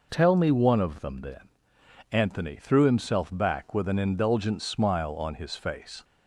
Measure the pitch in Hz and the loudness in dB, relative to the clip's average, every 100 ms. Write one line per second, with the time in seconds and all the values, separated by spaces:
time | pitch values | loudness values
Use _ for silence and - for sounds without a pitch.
0 | _ - 170 185 156 127 123 117 90 76 | _ 2 4 4 4 4 4 4 0 -4
1 | 73 67 67 65 - _ _ _ _ - | -10 -10 -12 -14 -20 _ _ _ _ -20
2 | - 110 104 - 80 73 - 135 143 120 | -4 -2 0 -4 -8 -10 2 4 6 2
3 | - 104 87 92 98 71 - 107 95 98 | 0 -2 -2 -2 -2 -2 -4 -4 -2 -2
4 | 98 92 110 117 104 95 - - 107 87 | -2 0 0 0 -2 -6 -6 -2 0 0
5 | 78 78 80 87 87 - 90 71 - - | -4 -6 -8 -8 -12 -8 -8 -8 -14 -20
6 | _ _ | _ _